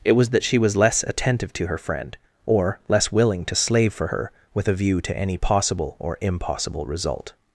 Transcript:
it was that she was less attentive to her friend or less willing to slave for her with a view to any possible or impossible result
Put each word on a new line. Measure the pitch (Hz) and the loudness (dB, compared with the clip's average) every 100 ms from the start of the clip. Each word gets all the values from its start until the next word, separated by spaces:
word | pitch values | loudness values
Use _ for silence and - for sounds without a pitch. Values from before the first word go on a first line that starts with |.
it | - | 4
was | 113 120 | 4 4
that | 117 | 2
she | - 123 | 2 2
was | 110 | 2
less | 101 113 - | 4 4 2
attentive | - - - 123 95 | -4 -2 0 0 -4
to | - 85 | -4 -4
her | 82 | -4
friend | - 73 - - _ _ | -4 -6 -8 -16 _ _
or | - 110 90 - - | 0 2 2 -4 0
less | 107 - | 0 2
willing | 107 117 92 | 2 2 0
to | 78 | -4
slave | - - 117 110 | -4 2 2 2
for | - | 0
her | 80 - 58 _ _ | -4 -4 -6 _ _
with | 104 104 | -2 0
a | |
view | 95 98 90 | 0 0 0
to | - - | -2 -4
any | 95 | -2
possible | 87 - 101 - 90 73 - | -2 2 2 2 -2 -4 -6
or | - - | -8 -4
impossible | 101 87 - 73 - 78 76 | -2 -2 -4 -6 -6 -6 -6
result | 80 82 62 - _ _ | -4 -4 -6 -10 _ _